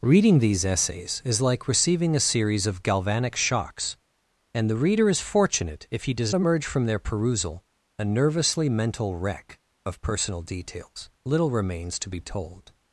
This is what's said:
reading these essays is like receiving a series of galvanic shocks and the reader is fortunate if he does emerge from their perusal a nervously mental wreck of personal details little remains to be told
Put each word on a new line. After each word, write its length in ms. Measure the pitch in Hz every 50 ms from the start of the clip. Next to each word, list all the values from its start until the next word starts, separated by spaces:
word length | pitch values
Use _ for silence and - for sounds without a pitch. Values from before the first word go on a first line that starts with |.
| -
reading 360 | 117 151 202 214 226 185 139
these 260 | 113 107 101 92 95
essays 560 | 95 92 87 - - - 90 - - - - -
is 200 | 127 113 107 131
like 240 | 127 127 123 -
receiving 480 | - 127 - - 165 180 170 170 165 156
a 40 | 139
series 460 | - - - 120 107 104 107 104 95
of 160 | 107 95 90
galvanic 540 | - 110 98 98 92 104 104 117 123 120 -
shocks 640 | - - - 131 113 82 - - - - - - _ _ _ _ _ _ _ _ _ _ _
and 160 | - 117 110
the 80 | 110 110
reader 360 | 113 143 180 214 220 220 208
is 100 | 180 -
fortunate 640 | - - - 208 196 - - - - 82 76 - - _
if 140 | - 110 -
he 80 | 135 123
does 180 | 113 120 107 190
emerge 300 | 185 185 165 165 160 143
from 200 | - - 143 120
their 140 | 113 110 101
perusal 640 | - - 117 104 110 123 120 107 - 85 78 87 _ _ _ _ _ _ _
a 60 | - 107
nervously 680 | 101 104 117 139 151 151 165 151 - - 170 160 143
mental 460 | 117 107 110 117 - - 110 101 90
wreck 420 | 85 90 101 90 - - - - _ _ _ _ _ _
of 160 | 95 87 -
personal 400 | - - 107 101 - - 95 85 85
details 680 | - 95 90 92 - - 90 - - _ - - - _ _ _
little 240 | 131 143 160 170 147
remains 480 | 123 113 98 92 90 85 85 87 - -
to 80 | - 101
be 100 | 92 87
told 540 | - - - 104 82 76 90 101 _ - _ _ _ _